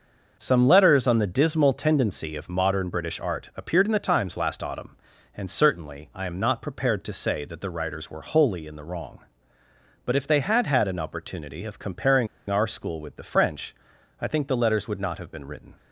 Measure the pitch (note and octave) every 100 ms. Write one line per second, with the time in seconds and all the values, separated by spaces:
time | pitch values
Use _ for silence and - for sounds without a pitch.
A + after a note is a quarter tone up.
0 | _ _ _ _ - B2+ B2 F#3 F#3+ C#3+
1 | B2 A#2 G2+ A#2+ D#3 D#3+ C#3+ C3 D#3 D3+
2 | A2+ - D#2+ D2+ D2 F2+ F#2+ G2 F#2 E2+
3 | E2 - F2+ D#2+ - - - E3+ G3+ G#3
4 | - D#3 G2 - D#2+ - D2 C#2 - -
5 | _ _ _ - F#2+ - D3+ F2 D2+ C#2+
6 | D2+ - F#2+ F2 A2+ B2 - C3+ C3 G#2
7 | - G2 A2+ D#2+ D2 E2 F#2+ E2 E2 D#2
8 | - D#2+ - D#3+ C3+ F2+ D2+ D2+ D2+ F2
9 | C2 - - _ _ _ _ _ _ _
10 | - C3 - D3 C3+ A3+ F#3+ C#3 G2+ F2+
11 | D#2+ E2+ - F2+ D2 D#2 G#2 - G2+ F2+
12 | C3+ C3+ A2+ _ - G2+ A2 - F#2+ D#2+
13 | D2+ - - - B2 D2+ - _ _ _
14 | _ _ A#2 D#3 C#3+ B2 A#2 G#2+ G#2+ G2
15 | F#2+ E2 F2 D#2 C#2 C#2 A#1+ - _